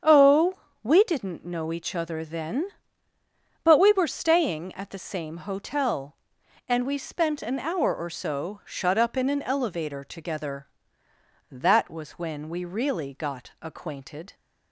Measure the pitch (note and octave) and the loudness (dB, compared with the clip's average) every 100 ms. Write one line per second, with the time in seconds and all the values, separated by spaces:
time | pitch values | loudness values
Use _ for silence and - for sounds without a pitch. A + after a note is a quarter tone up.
0 | D4+ D4 C#4 D4 F4 - _ _ G#3 E4+ | 8 8 8 6 2 -2 _ _ 4 4
1 | A4 D4+ F#3+ F3 F3+ E3+ D#3+ E3+ - F3 | 4 0 -4 -8 -6 -4 -4 -4 -4 -4
2 | E3 D#3+ D#3 E3 D#3 A#3 F#4+ _ _ _ | -4 -6 -4 -4 -2 -2 -4 _ _ _
3 | _ _ _ _ _ _ - D4+ G4+ G4+ | _ _ _ _ _ _ 4 8 8 6
4 | E4+ - - E4+ C#4+ D#3 F3 - G3+ F#3+ | 0 -2 2 2 2 -2 -6 -10 -10 -12
5 | - F3+ D#3+ E3 E3+ G3 - D4 C4+ D3+ | -8 -8 -6 -8 -6 -8 -4 -2 0 -2
6 | C#3+ _ _ _ _ _ - B3 B3 C#4 | -6 _ _ _ _ _ -2 -2 0 -4
7 | - - D#4+ D4 - C4+ C4+ F#4 A#3 - | -6 -2 0 0 -4 -4 -2 0 0 0
8 | E3+ - E3+ C#3 E3+ G#3 - - F#3 G3 | -6 -6 -4 -4 -4 -8 -12 -4 0 2
9 | A#3 C4 C4 C#4+ A#3 C#4 A#3 E3+ D3+ C#3 | 0 0 -2 -2 -2 -2 -2 -4 -6 -6
10 | C#3+ - D#3+ D#3 D3 C#3 C3+ _ _ _ | -10 -10 -6 -4 -4 -8 -12 _ _ _
11 | _ _ _ _ _ B2+ E3 A3 - D#3+ | _ _ _ _ _ -2 4 4 2 -10
12 | D3+ - E3+ D3 D#3 E3+ F3 F#3+ C#4+ G3+ | -12 -8 -6 -6 -6 -6 -6 -2 -2 -2
13 | C#3 C3+ D3 C3+ - _ D#3+ - E3+ C#3 | -6 -6 -6 -6 -12 _ -14 -8 -8 -8
14 | C3+ D3+ F#3 _ _ _ _ | -10 -14 -14 _ _ _ _